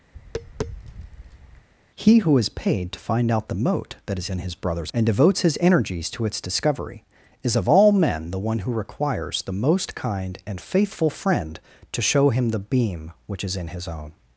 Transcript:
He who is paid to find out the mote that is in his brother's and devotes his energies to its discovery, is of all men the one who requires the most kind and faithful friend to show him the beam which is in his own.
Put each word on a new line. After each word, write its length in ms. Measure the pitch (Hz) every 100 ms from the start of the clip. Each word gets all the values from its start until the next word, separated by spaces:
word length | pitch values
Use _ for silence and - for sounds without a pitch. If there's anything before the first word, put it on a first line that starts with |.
| _ - - - - - - - - - - - - - - - _ _ _ -
He 220 | - 226
who 180 | 175 135
is 120 | 104
paid 420 | - 208 107 90
to 80 | -
find 300 | - 117 117
out 180 | 113 -
the 60 |
mote 420 | 95 139 196 - - -
that 120 | 92
is 120 | 90
in 100 | 92
his 160 | 90 -
brother's 360 | 92 85 90
and 120 | 120 110
devotes 360 | 104 160 185
his 160 | 170 -
energies 500 | 175 175 107 90 82
to 140 | - 110
its 140 | -
discovery, 640 | 95 - 151 135 78 - _ _ _ _
is 120 | 120 110
of 120 | 95
all 240 | 165 208
men 400 | 202 151 80 82
the 80 | 95
one 200 | 107 110
who 120 | 98
requires 680 | 113 101 - 147 101 80 -
the 100 | -
most 440 | 95 127 180 - -
kind 420 | 123 98 95 90 -
and 160 | 95
faithful 480 | - 185 208 - 156
friend 500 | - 196 143 80 80 _ - -
to 100 | -
show 280 | 107 143 139
him 200 | 113 120
the 100 | 107
beam 520 | 98 127 113 85 80 - -
which 180 | 98
is 120 | 95 95
in 120 | 85
his 200 | 90 85
own. 240 | 80 78 _ _